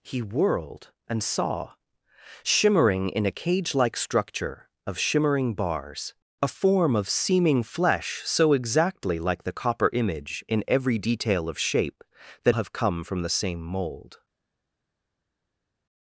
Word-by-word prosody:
He 130 - -5
whirled 105 -3 -2 0.2
and 115 -2 -2
saw, - - -2 0.7
shimmering 110 - +4
in 105 +3 -1
a 100 - +1
cage 175 - -1
like 125 -3 +2
structure - - -3 0.2
of - - -6
shimmering 140 -5 +2
bars, 80 -7 -5 0.3
a 140 - +3
form 180 -3 +3
of 100 -2 -1
seeming 170 -9 +3
flesh 170 +10 0
so 160 -2 +4
exactly 125 - +1
like 90 +1 -2
the 90 - -5
copper 120 -1 +1
image 95 -12 -3
in 110 -2 0
every 130 -3 +2
detail 105 -6 -1
of 80 - -6
shape - - 0 0.4
that - - +5
have - - -4
come 85 -1 -1
from 90 -1 -4
the 85 - -4
same 90 -4 0
mold! 90 +2 -7
115 Hz, 135 wpm, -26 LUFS, 95-145 Hz, 0.7 s, that